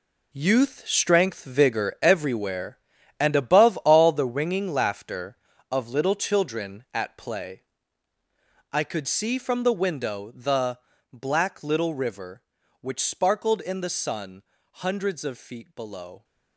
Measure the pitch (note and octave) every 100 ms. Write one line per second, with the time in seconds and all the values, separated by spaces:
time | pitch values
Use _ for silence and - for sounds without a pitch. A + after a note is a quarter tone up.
0 | _ _ _ C3+ D#3+ A#3 C#4 - - -
1 | - E3+ F#3 - C#3+ B2+ C#3 A2+ G2+ -
2 | E3 F#3 D3 A#2 G2+ F#2 F#2 - _ _
3 | _ _ D3 C#3+ B2 F#3 A#3 F#3 D#3 D#3
4 | E3 D3 B2+ B2 D#3+ F#3+ G3 C#3 A2 G2+
5 | - F#2+ F2+ _ _ _ _ C3+ A#2 C3+
6 | F3 G3 - G3+ D#3+ A2+ G2 G2+ _ A#2
7 | G#2+ - - G#2+ F#2 F#2+ _ _ _ _
8 | _ _ _ _ _ _ _ D3+ D3+ E3+
9 | C#3 - A3 B3+ - B3 A#3+ G3 F#3+ D3
10 | A#2 G2+ G#2 B2+ B2 C3+ B2+ B2 _ _
11 | _ B2 C3+ D3+ F#3+ - D3 D#3 E3+ C#3+
12 | B2 G2 F2+ G2+ _ _ _ _ B2+ C3
13 | - - F#3 G#3 A3 G#3+ E3 F#3+ F3+ -
14 | - A2 F#2+ F#2 _ _ _ - F#3 G3
15 | G3+ D3+ D3 B2 - A#2 G2+ - A2 F#2+
16 | F2 G2 _ _ _